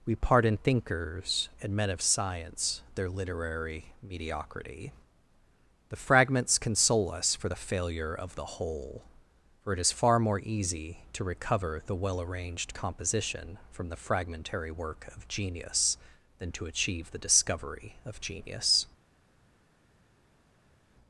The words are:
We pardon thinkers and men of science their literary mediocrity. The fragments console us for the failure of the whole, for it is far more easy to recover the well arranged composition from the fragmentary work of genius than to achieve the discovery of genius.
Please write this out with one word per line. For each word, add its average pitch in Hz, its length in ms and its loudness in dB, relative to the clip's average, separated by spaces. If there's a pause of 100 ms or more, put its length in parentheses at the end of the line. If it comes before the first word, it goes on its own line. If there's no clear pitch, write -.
We 113 120 2
pardon 113 420 6
thinkers 87 920 0 (120)
and 101 140 -2
men 104 160 2
of 87 100 -2
science 87 800 0 (140)
their 95 140 0
literary 82 920 -4
mediocrity. 82 920 -6 (960)
The - 60 -8
fragments 131 640 6
console 107 540 4
us 82 240 2
for - 140 -4
the 85 100 -2
failure 85 580 -2
of - 220 -8
the 76 80 -6
whole, 76 600 -6 (540)
for 104 120 -2
it 87 60 0
is 87 120 4
far 117 300 6
more 104 180 4
easy 87 600 -4 (120)
to 104 120 -4
recover 87 600 -2
the 101 120 -2
well 92 240 -2
arranged 87 520 -6
composition 92 840 -4 (140)
from 87 180 -8
the 82 80 -8
fragmentary 85 760 -4
work 80 420 -8
of - 140 -16
genius - 680 -2 (400)
than 87 160 -8
to - 140 -8
achieve 82 440 -2
the - 80 -10
discovery - 840 0
of - 160 -12
genius. - 680 0 (2250)